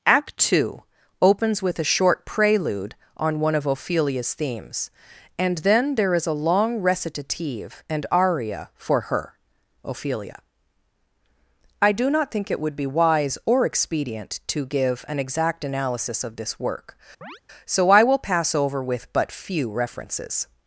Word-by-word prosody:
Act -, -, +5 dB
two. -, -, +3 dB, 0.4 s
opens 210 Hz, +2 st, +4 dB
with 185 Hz, -2 st, -1 dB
a 160 Hz, -, -1 dB
short 180 Hz, +3 st, +3 dB
prelude 185 Hz, -, +1 dB, 0.2 s
on 155 Hz, -1 st, -1 dB
one 155 Hz, 0 st, +1 dB
of 150 Hz, -1 st, -1 dB
Ophelia's 135 Hz, -3 st, -1 dB
themes, 125 Hz, -9 st, -5 dB, 0.5 s
and 180 Hz, -1 st, 0 dB
then 230 Hz, -, +3 dB
there 195 Hz, -8 st, +2 dB
is 170 Hz, -, 0 dB
a 155 Hz, -2 st, -2 dB
long 205 Hz, +8 st, +1 dB
recitative 165 Hz, -, -3 dB
and 155 Hz, -2 st, -4 dB
aria 170 Hz, -, +1 dB
for -, -, 0 dB
her -, -, -5 dB, 0.5 s
(Ophelia). -, -, -6 dB, 1.4 s
I 205 Hz, +1 st, +7 dB
do 245 Hz, +6 st, 0 dB
not 305 Hz, -1 st, +1 dB
think 210 Hz, -3 st, -4 dB
it -, -, -2 dB
would 155 Hz, -2 st, -4 dB
be 140 Hz, -1 st, -2 dB
wise 155 Hz, -1 st, +2 dB
or 250 Hz, +3 st, +4 dB
expedient 125 Hz, -, -2 dB
to 145 Hz, -2 st, -2 dB
give 130 Hz, -2 st, -1 dB
an 150 Hz, -1 st, -3 dB
exact 160 Hz, +4 st, -2 dB
analysis 130 Hz, -4 st, -3 dB
of 115 Hz, -2 st, -9 dB
this 110 Hz, 0 st, -5 dB
work, -, -, -6 dB, 0.7 s
so 185 Hz, 0 st, +4 dB
I 205 Hz, +2 st, +10 dB
will 265 Hz, +3 st, +4 dB
pass 170 Hz, -7 st, 0 dB
over 140 Hz, -2 st, 0 dB
with 125 Hz, -2 st, -5 dB
but -, -, +1 dB
few 150 Hz, -, -4 dB
references. 120 Hz, +3 st, -4 dB
155 Hz, 150 wpm, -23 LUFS, 135-185 Hz, 1.4 s, I